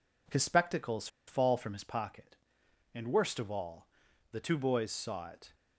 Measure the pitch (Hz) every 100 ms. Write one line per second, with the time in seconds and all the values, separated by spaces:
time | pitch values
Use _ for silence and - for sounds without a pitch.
0 | _ _ - 139 - 170 175 170 - 110
1 | - _ - - 127 123 107 101 - 117
2 | 104 - - - _ _ _ _ _ 117
3 | 113 190 196 - 101 101 87 82 _ _
4 | _ _ _ 113 - 160 131 123 110 -
5 | - 95 85 82 - _ _